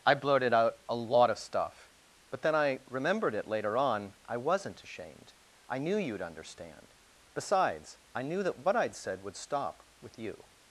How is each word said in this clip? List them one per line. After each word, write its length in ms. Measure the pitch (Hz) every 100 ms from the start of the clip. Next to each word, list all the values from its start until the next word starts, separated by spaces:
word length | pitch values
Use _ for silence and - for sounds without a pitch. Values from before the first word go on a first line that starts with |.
I 120 | -
blurted 380 | 139 135 139 123
out 260 | 113 113 - -
a 60 |
lot 340 | 120 113 120 117
of 80 | 104
stuff. 540 | - 101 80 - - - - - -
But 100 | 127
then 140 | 165
I 240 | 156 147 131 -
remembered 460 | 127 147 214 175
it 120 | 104 -
later 300 | 110 104 113
on 380 | 139 104 101 -
I 120 | - 120
wasn't 460 | 135 190 127 90
ashamed. 500 | - - 80 - - - - - -
I 80 | 131
knew 200 | 156 214
you'd 240 | 160 101
understand. 720 | 87 78 78 - 85 76 - - - - -
Besides, 680 | - - 190 156 80 76 - -
I 80 | 117
knew 180 | 135 180
that 160 | 185 120
what 160 | 151
I'd 200 | 226 135
said 280 | - - 95
would 120 | 98
stop 480 | - - 143 110 - - -
with 160 | 117 -
you. 280 | 110 - - - -